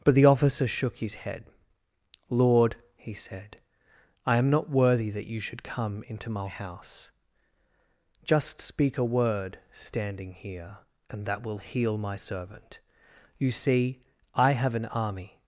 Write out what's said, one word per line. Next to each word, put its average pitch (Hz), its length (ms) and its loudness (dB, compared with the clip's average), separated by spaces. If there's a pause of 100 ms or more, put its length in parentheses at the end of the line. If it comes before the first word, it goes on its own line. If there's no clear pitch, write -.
But 135 120 6
the 139 100 8
officer 139 420 6
shook - 300 -4
his 107 180 -6
head. - 300 -10 (840)
"Lord," 120 480 6 (180)
he - 180 -14
said, 101 440 -12 (680)
"I 120 120 4
am 131 120 4
not 147 200 2
worthy 123 420 4
that 104 160 -6
you 113 120 -6
should - 240 -10
come 107 400 -4
into - 260 -10
my 101 180 -4
house. - 640 -12 (1120)
Just - 380 0
speak - 360 -2
a 127 80 0
word, 113 540 0 (120)
standing 98 600 -8
here, 90 440 -12 (320)
and 104 160 -10
that 101 180 -4
will 107 160 -6
heal 110 380 -2
my 101 200 -4
servant. 98 640 -10 (580)
You 131 140 0
see, 127 520 0 (320)
I 131 180 4
have 123 220 0
an 113 100 -2
army 107 520 -6 (120)